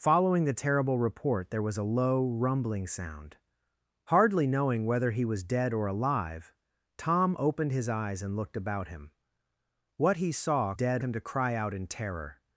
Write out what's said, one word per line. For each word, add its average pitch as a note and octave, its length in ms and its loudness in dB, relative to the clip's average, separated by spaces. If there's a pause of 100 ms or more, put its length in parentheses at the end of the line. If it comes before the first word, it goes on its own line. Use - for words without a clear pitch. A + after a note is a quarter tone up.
Following F3 440 4
the C#3 80 2
terrible C3+ 440 2
report A#2 540 0
there A2 100 -2
was G#2+ 160 -2
a G#2+ 60 -2
low, B2+ 440 2
rumbling A#2 600 0
sound. D#2 500 -10 (680)
Hardly F#3 420 4
knowing C3 400 2
whether A#2+ 240 2
he A#2+ 120 0
was A2 200 -2
dead B2 320 0
or G#2+ 100 0
alive, G2 720 -2 (420)
Tom F3+ 400 0
opened D3 360 0
his B2 160 -2
eyes G#2 340 -4
and G2 140 -4
looked G#2+ 180 -6
about G2+ 320 -4
him. D2 240 -14 (840)
What F3+ 180 4
he E3+ 160 0
saw C3 420 0
dead B2 320 0
him B2+ 100 -4
to A2 80 -4
cry B2 360 -2
out G#2+ 180 -2
in F#2+ 140 -6
terror. E2+ 520 -8 (180)